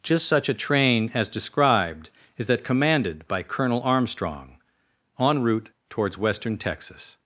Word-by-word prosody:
Just 165 Hz, 0 st, +1 dB
such 150 Hz, -3 st, +2 dB
a -, -, +3 dB
train 125 Hz, -5 st, +3 dB
as 110 Hz, -4 st, 0 dB
described 90 Hz, -, +1 dB, 0.3 s
is -, -, -6 dB
that -, -, +1 dB
commanded 130 Hz, -, +1 dB
by 95 Hz, -2 st, -3 dB
Colonel 125 Hz, +1 st, -1 dB
Armstrong, 85 Hz, -, -2 dB, 0.6 s
en 135 Hz, +1 st, +3 dB
route 110 Hz, -1 st, 0 dB, 0.2 s
towards 100 Hz, -4 st, -3 dB
Western 110 Hz, +2 st, -2 dB
Texas. -, -, -8 dB
115 Hz, 140 wpm, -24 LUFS, 95-135 Hz, 0.6 s, a